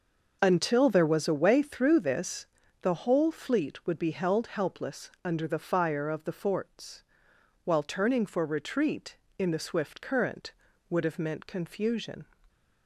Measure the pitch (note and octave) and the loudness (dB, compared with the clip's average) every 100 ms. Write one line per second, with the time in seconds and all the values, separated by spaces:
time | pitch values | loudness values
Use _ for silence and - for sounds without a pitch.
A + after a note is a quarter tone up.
0 | _ _ _ _ F#3+ F3 - A#3+ C#4 G3 | _ _ _ _ 4 4 4 4 6 6
1 | D#3 D#3+ D#3+ D3 F3 C4+ C#4+ - C4 E4 | 4 2 0 2 4 4 2 0 2 4
2 | D#3 C3 F3+ - - _ _ _ F#3+ E3+ | 2 -2 -4 -10 -14 _ _ _ -2 -2
3 | - C4+ D#4+ - - A#3 C3+ - - E3 | 2 4 4 -2 0 0 0 -6 -6 -2
4 | E3 C3+ F3+ G#3 A#3 - F3+ - C3+ - | -2 0 0 0 -2 -4 -4 -4 -10 -10
5 | - _ F3+ E3 D#3 D#3+ - F#3 E3+ D3 | -20 _ -4 -2 -2 -4 0 0 2 0
6 | D3 D#3 E3+ - - F3+ - _ - - | -4 -4 -8 -4 -2 -2 -6 _ -20 -20
7 | _ _ _ _ _ _ - D#3+ D3 F#3 | _ _ _ _ _ _ 0 0 0 -2
8 | G#3+ C4 G3+ F3+ D#3 D3+ - C4+ D4+ C#3 | 0 2 0 -2 -2 -4 -4 -2 0 -2
9 | - - _ - F#3 D#3+ - F3 D3 - | -10 -20 _ -4 -2 -2 -2 -4 -4 -10
10 | - C4 F#3+ - - _ _ _ _ E3+ | -4 -2 -2 -6 -16 _ _ _ _ -2
11 | D#3+ - D#3 D#3 - G3 E3 - G#3+ A#3 | -2 -4 -6 -6 -8 -8 -8 -4 -2 -2
12 | - - - _ _ _ _ _ | -6 -14 -16 _ _ _ _ _